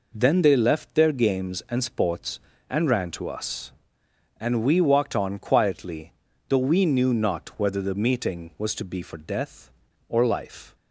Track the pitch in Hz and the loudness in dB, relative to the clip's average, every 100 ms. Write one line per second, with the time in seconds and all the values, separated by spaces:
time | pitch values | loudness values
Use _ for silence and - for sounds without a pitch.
0 | _ 110 123 180 156 135 113 151 - - | _ 0 2 6 6 6 4 2 0 2
1 | 160 135 110 95 92 92 - 120 - - | 2 4 2 2 -4 -8 -6 -6 -4 -2
2 | 90 85 - - _ _ _ 151 165 107 | -2 -2 -8 -14 _ _ _ -2 0 0
3 | 90 - 85 67 - - - - _ _ | -2 -6 -8 -8 -10 -10 -14 -20 _ _
4 | _ _ _ _ 117 120 117 175 160 139 | _ _ _ _ -4 0 2 2 4 2
5 | 143 113 98 101 - 127 104 90 92 80 | 2 -2 -2 -6 0 2 2 -2 -8 -10
6 | 78 _ _ _ _ 135 131 180 180 131 | -12 _ _ _ _ 0 2 2 2 2
7 | 127 117 107 82 - - 104 98 98 95 | 2 2 0 -2 -8 -4 -2 -2 -4 -2
8 | 117 123 107 87 82 - 107 - 95 92 | -2 0 -4 -6 -12 -6 -6 -6 -8 -8
9 | 87 80 78 104 147 - - _ _ _ | -8 -14 -6 -6 -6 -12 -20 _ _ _
10 | _ 117 123 82 - - - _ _ | _ 0 2 0 -4 -18 -20 _ _